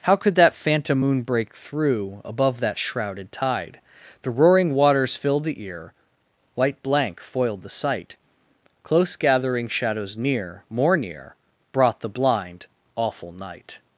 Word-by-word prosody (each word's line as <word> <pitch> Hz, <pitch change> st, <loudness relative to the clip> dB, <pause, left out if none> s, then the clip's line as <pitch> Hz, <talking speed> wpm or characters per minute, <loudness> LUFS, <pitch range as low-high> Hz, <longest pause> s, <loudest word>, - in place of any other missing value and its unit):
How 190 Hz, -, +7 dB
could 205 Hz, 0 st, +1 dB
that 175 Hz, -2 st, +7 dB
phantom 155 Hz, -2 st, +1 dB
moon 135 Hz, -1 st, +1 dB
break 115 Hz, -3 st, -2 dB
through, 115 Hz, -10 st, -3 dB
Above 125 Hz, +2 st, -1 dB
that -, -, -2 dB
shrouded 100 Hz, -2 st, -5 dB
tide? 130 Hz, -2 st, -3 dB, 0.4 s
The 130 Hz, -, -3 dB
roaring 170 Hz, +5 st, +5 dB
waters 140 Hz, -2 st, +4 dB
filled 145 Hz, +1 st, 0 dB
the 155 Hz, -8 st, -5 dB
ear, 85 Hz, -4 st, -12 dB, 0.6 s
white 130 Hz, +2 st, 0 dB
blank 135 Hz, -9 st, 0 dB
foiled 120 Hz, -7 st, -3 dB
the -, -, -14 dB
sight. -, -, -3 dB, 0.7 s
Close 175 Hz, +3 st, +2 dB
gathering 130 Hz, -2 st, +2 dB
shadows 110 Hz, -2 st, -3 dB
near, 105 Hz, -7 st, -3 dB
more 145 Hz, +11 st, +3 dB
near, 85 Hz, -, -9 dB, 0.4 s
Brought 125 Hz, -4 st, +3 dB
the 115 Hz, -, -6 dB
blind, 105 Hz, -7 st, -1 dB, 0.3 s
awful 110 Hz, -6 st, -4 dB
night. 90 Hz, -1 st, -13 dB
125 Hz, 140 wpm, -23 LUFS, 105-140 Hz, 0.7 s, How